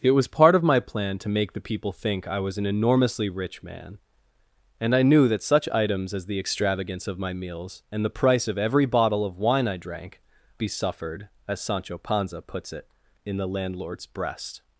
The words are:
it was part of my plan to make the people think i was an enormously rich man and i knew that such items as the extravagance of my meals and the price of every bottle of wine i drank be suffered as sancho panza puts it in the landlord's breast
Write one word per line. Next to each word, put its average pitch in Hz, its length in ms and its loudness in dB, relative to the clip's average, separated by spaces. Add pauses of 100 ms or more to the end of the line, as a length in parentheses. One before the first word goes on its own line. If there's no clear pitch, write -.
it 131 100 4
was 135 160 4
part 160 280 6
of 175 80 4
my 143 160 6
plan 98 400 -4
to 104 100 -6
make 104 240 0
the 101 80 -8
people 104 300 -4
think 98 360 -4
i 95 120 -2
was 95 180 -2
an 101 80 -2
enormously 113 640 2
rich 92 320 -8
man 87 380 -14 (800)
and 117 160 2
i 131 80 6
knew 139 240 8
that 107 160 0
such - 260 2
items 98 420 0
as 98 140 -6
the 98 140 -4
extravagance 95 680 -2
of 92 120 -6
my 95 140 -4
meals 90 580 -10
and 107 120 -4
the 107 140 -4
price 127 300 2
of 98 100 -2
every 120 300 2
bottle 113 360 2
of 90 140 -6
wine 120 300 0
i 95 100 -4
drank 85 420 -12 (400)
be 110 80 -2
suffered 90 600 -6 (200)
as 101 120 -4
sancho 90 380 -6
panza 92 420 -4
puts - 320 -10
it 76 140 -12 (400)
in 98 120 -4
the 95 100 -2
landlord's 92 580 -6
breast - 540 -8 (200)